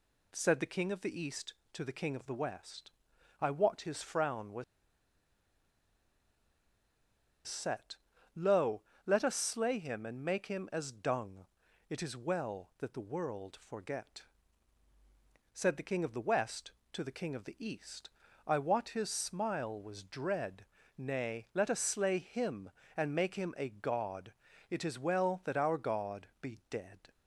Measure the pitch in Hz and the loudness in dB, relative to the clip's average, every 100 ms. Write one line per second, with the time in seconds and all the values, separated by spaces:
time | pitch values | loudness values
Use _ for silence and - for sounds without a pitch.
0 | _ _ _ - - 147 170 - 180 196 | _ _ _ 2 4 4 2 0 0 0
1 | 196 - 151 - - - _ - 131 131 | -2 -2 -6 -6 -10 -14 _ -6 -6 -2
2 | 160 131 - 120 143 90 - - - _ | -2 -2 -4 -2 -2 -4 -12 -16 -16 _
3 | _ _ - _ 147 143 214 - 175 143 | _ _ -20 _ 0 6 4 4 -6 -6
4 | - 165 151 120 104 107 127 _ _ _ | -2 2 2 0 -4 -6 -8 _ _ _
5 | _ _ _ _ _ _ _ _ _ _ | _ _ _ _ _ _ _ _ _ _
6 | _ _ _ _ _ _ _ _ _ _ | _ _ _ _ _ _ _ _ _ _
7 | _ _ _ _ - - 165 120 _ - | _ _ _ _ -10 -4 -2 -2 _ -18
8 | _ _ _ 165 185 196 131 107 _ - | _ _ _ 0 6 6 6 0 _ -12
9 | - 202 277 - - 233 226 254 156 110 | 4 4 4 0 -2 2 0 0 -2 -4
10 | 110 123 151 196 - 190 190 160 139 113 | -4 -4 0 0 -2 -6 -2 -4 -4 -2
11 | 139 127 101 95 92 _ _ _ _ 151 | 2 2 0 -10 -18 _ _ _ _ -4
12 | 160 123 123 180 123 98 90 _ 135 131 | -4 -4 0 0 0 -4 -8 _ -6 -4
13 | 101 160 156 101 95 - - 113 92 139 | -4 -2 -2 -4 -8 -12 -10 -8 -4 -4
14 | - - - _ _ _ _ _ _ _ | -6 -18 -20 _ _ _ _ _ _ _
15 | - _ _ _ _ - 190 151 - 185 | -20 _ _ _ _ 2 2 2 -2 0
16 | 156 117 120 214 110 - - _ _ - | 0 0 2 2 2 -4 -12 _ _ -6
17 | 180 - 170 131 101 - - 117 - - | -6 -4 -4 -4 -8 -8 -6 -6 -10 -14
18 | - _ - - - 151 143 220 - 233 | -16 _ -20 -12 0 2 4 4 4 -2
19 | 208 - - 180 220 180 113 107 101 101 | 0 -2 -4 -2 0 0 -2 -4 -8 -10
20 | 98 135 156 190 107 95 - _ - - | -10 -4 -2 0 -2 -6 -20 _ -20 -8
21 | 131 135 120 113 - 180 202 202 - - | -2 0 0 -2 -2 0 2 2 0 2
22 | 196 185 - 240 233 107 95 _ - - | 2 2 0 -2 0 -2 -8 _ -8 -2
23 | 151 151 185 196 180 - 135 104 131 120 | 0 2 2 0 -4 -2 -4 -2 0 2
24 | 104 95 95 _ - - - 170 165 127 | 0 -4 -10 _ -20 -20 -6 -2 -2 0
25 | 147 185 185 185 - 139 151 160 127 107 | 2 4 4 2 0 2 4 2 2 0
26 | 101 101 - _ 135 110 _ 113 92 98 | 0 -6 -12 _ -8 -8 _ -6 -6 -18
27 | - _ | -20 _